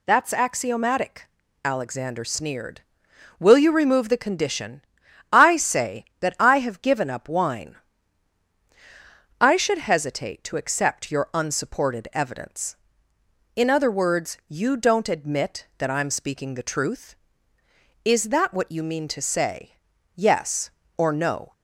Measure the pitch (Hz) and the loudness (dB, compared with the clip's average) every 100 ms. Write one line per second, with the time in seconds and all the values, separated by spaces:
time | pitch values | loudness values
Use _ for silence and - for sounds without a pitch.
0 | - 226 - - 247 - 254 233 233 254 | 4 2 2 -2 -2 -2 -4 -2 0 -2
1 | - - - _ _ _ 139 131 120 135 | -4 -10 -20 _ _ _ -4 -4 -6 -6
2 | 131 117 117 - 156 127 107 - _ _ | -8 -8 -8 -6 -6 -8 -10 -16 _ _
3 | _ _ - _ 175 269 311 311 285 262 | _ _ -20 _ 8 8 8 4 4 2
4 | 214 240 214 175 143 - 107 139 _ _ | 2 -2 -2 -4 -4 -4 -10 -14 _ _
5 | _ - _ 226 311 330 - 147 113 113 | _ -20 _ 6 8 6 0 -2 -2 -8
6 | _ _ 180 - 226 277 240 185 262 247 | _ _ -4 2 4 4 0 -4 0 0
7 | 151 127 - 170 170 117 76 - _ _ | 0 -6 -4 -2 -2 -4 -12 -20 _ _
8 | _ _ _ _ _ _ _ _ - - | _ _ _ _ _ _ _ _ -20 -20
9 | - - _ _ 247 359 - 370 240 170 | -20 -20 _ _ 4 4 0 -2 0 0
10 | 147 - 110 - - 156 - - 170 - | 0 -8 -10 -10 -8 -8 -6 -2 -2 -2
11 | - 147 - 165 156 147 147 - 139 120 | -4 -2 -2 -2 -2 -6 -8 -2 -2 -2
12 | - - 135 - - - - - _ _ | -6 -4 -4 -8 -14 -10 -12 -12 _ _
13 | _ _ _ _ _ - 247 285 269 196 | _ _ _ _ _ -2 2 2 2 0
14 | 180 175 165 - _ 156 233 269 233 226 | 0 0 -4 -14 _ -6 -4 2 2 2
15 | 214 165 143 147 147 - - _ 135 135 | 0 -6 -4 -2 -2 -6 -20 _ -4 -2
16 | 143 - 143 135 135 123 - - 139 254 | -4 -6 -6 -8 -8 -8 -6 -4 -4 -4
17 | - _ _ _ _ _ _ _ _ _ | -14 _ _ _ _ _ _ _ _ _
18 | 220 233 220 277 370 185 - 165 160 160 | 0 0 2 0 0 -2 -6 -6 -6 -6
19 | 156 - - 175 131 90 - _ _ _ | -8 -8 -4 -2 -2 -4 -18 _ _ _
20 | _ - 202 147 - - - _ _ - | _ 0 2 2 0 -8 -8 _ _ -2
21 | 160 151 165 95 - _ | -2 0 -2 -4 -10 _